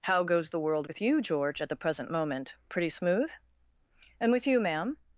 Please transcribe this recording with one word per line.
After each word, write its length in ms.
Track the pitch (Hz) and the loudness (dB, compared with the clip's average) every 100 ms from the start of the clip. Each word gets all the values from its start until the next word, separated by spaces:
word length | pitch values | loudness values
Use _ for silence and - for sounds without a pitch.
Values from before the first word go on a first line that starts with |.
How 200 | - 185 | 2 0
goes 260 | 175 170 156 | 4 2 0
the 100 | 170 | -2
world 280 | 156 156 147 | 0 0 -2
with 140 | - | -2
you, 200 | 214 302 | 2 2
George, 400 | 220 151 143 147 | 2 0 0 -2
at 60 | 151 | -6
the 80 | |
present 340 | 151 - - 127 | -2 -2 -2 -4
moment? 460 | 165 156 135 135 - _ | -2 -2 -4 -8 -14 _
Pretty 200 | 185 170 | -4 -2
smooth? 420 | - 175 190 311 - _ _ _ _ _ _ - _ | 0 2 2 0 -6 _ _ _ _ _ _ -20 _
And 100 | 233 | 2
with 160 | 247 277 | 2 4
you, 140 | 254 | 2
ma'am? 360 | 190 156 202 302 _ | 2 0 -2 -6 _